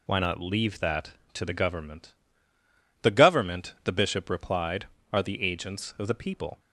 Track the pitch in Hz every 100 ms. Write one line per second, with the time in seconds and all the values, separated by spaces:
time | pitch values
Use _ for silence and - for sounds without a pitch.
0 | - 98 90 80 87 104 110 - 85 78
1 | - - _ - 90 90 92 87 76 78
2 | - _ _ _ _ _ _ _ _ _
3 | 117 104 160 165 92 90 - - - 92
4 | 101 98 - 90 - 90 82 95 - _
5 | _ 104 98 98 95 87 95 98 - -
6 | 104 - - - - - _